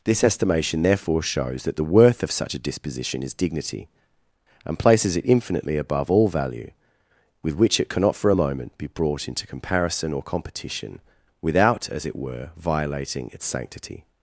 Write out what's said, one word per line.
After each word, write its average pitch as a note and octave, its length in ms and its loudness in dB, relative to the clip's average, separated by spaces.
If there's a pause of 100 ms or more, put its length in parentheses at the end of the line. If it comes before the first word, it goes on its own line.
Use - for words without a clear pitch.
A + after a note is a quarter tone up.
This A2+ 200 2
estimation E2+ 580 2
therefore E2+ 400 2
shows C2 420 -4
that - 120 -4
the D#2 80 -2
worth A2 400 6
of - 80 -6
such - 240 -6
a C2+ 40 -8
disposition B1+ 640 -8
is C2 140 -8
dignity, D2 520 -4 (800)
and D#2+ 140 -2
places G#2+ 360 6
it F2 120 -2
infinitely F#2 500 2
above C#2+ 320 -2
all G#2 180 6
value, C2 440 -4 (720)
with D#2 120 -2
which G2+ 240 4
it - 100 -2
cannot F#2 260 2
for G#2 160 2
a G2 100 4
moment C#2 400 -4
be D2 80 -8
brought D2 400 -4
into B1 200 -8
comparison E2 680 -2
or C2+ 100 -4
competition - 760 -10 (400)
without F#2 480 2
as D2+ 160 -8
it - 120 -6
were C2 400 -8
violating D2 760 -4
its - 140 -12
sanctity. - 600 -10 (140)